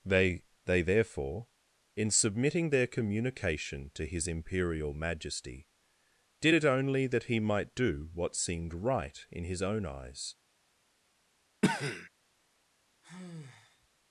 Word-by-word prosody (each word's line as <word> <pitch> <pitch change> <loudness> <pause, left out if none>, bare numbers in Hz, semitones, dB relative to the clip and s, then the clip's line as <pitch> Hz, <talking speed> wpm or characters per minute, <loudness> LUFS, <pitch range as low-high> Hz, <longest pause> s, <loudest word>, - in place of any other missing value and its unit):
They 95 -2 +4 0.2
they 90 -1 +4
therefore, 105 - 0 0.5
in 110 0 0
submitting 135 - +4
their 130 -4 +4
communication 105 - -3
to 80 - -5
his 85 0 -2
imperial 80 -2 -2
majesty, 75 -5 -6 0.7
did 160 +2 +7
it 160 -2 +6
only 135 -1 +3
that 120 -2 0
he 115 -2 +1
might 105 -3 -1
do 80 - -1
what 85 0 -4
seemed 85 -2 -2
right 120 +9 -2
in 85 - -9
his 90 +2 -5
own 100 +2 -1
eyes. 65 -4 -9
95 Hz, 105 wpm, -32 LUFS, 85-120 Hz, 0.7 s, did